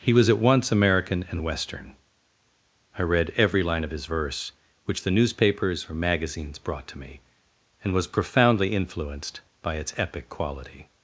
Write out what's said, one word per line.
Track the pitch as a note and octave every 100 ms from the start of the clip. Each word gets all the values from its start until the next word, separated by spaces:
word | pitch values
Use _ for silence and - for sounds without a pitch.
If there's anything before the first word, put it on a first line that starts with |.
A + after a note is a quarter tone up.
He | -
was | A#2+ A2
at | A2
once | A#2 C3 -
American | G#2+ G2+ F#2 F2+ F2+ F2+
and | E2+
western. | D#2+ D#2 - - - - _ _ _ _ _ _ _ _ _ -
I |
read | F2 E2+ E2+ -
every | G#2 G2
line | E2+ E2
of | D#2
his | D2+
verse | - E2 D2 - - _ _ _
which | - F2+
the | -
newspapers | F#2+ A#2 - G#2 G2+ G2 F2 -
or |
magazines | D#2+ F2 E2+ D#2 - D2+ C2+
brought | - D2+ -
to | C#2
me, | C2 C2+ _ _ _ _ _ _
and | G2+
was | F#2 F2
profoundly | - F#2 C3+ B2 G#2+ G2
influenced | G#2 F2+ - D2 C#2+ - - _ _
by | E2+
its | D#2 D2 -
epic | F#2 - -
quality. | - D2+ C2+ C#2 - - _